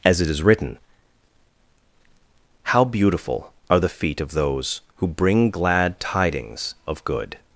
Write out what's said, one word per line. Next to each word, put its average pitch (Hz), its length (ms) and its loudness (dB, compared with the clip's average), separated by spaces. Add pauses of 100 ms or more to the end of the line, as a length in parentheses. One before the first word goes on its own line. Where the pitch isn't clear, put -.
As 90 160 4
it 80 120 0
is 73 100 -4
written, 78 400 2 (1800)
"How 123 220 2
beautiful 98 640 0 (180)
are 90 120 4
the 87 100 2
feet 78 320 -4
of 76 120 -6
those 71 500 -4 (140)
who 95 100 -2
bring 95 420 2
glad 90 500 0
tidings 69 760 -4 (120)
of 76 160 -8
good!" 58 360 -6 (160)